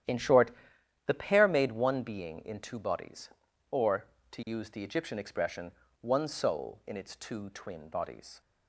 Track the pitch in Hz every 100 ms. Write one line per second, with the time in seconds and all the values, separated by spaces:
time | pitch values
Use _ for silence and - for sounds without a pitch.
0 | - 123 - 127 120 - - _ _ _
1 | - - - 202 208 151 135 110 127 135
2 | 117 101 85 80 - 104 - 120 98 87
3 | 50 - - _ _ _ _ 143 110 98
4 | - _ _ - 113 113 107 110 98 165
5 | 160 110 101 - 85 - 87 _ _ _
6 | 113 131 151 - 123 78 58 - - 101
7 | 95 - - 110 101 - - 85 78 87
8 | 82 57 - - _ _